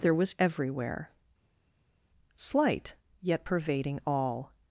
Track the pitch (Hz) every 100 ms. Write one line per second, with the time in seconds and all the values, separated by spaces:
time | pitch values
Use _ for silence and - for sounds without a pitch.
0 | 170 160 190 - 180 165 135 135 120 -
1 | 151 _ _ _ _ _ _ _ _ _
2 | _ _ _ - - 269 294 120 - -
3 | _ _ 180 165 - 175 156 139 139 143
4 | - 139 131 120 139 _ _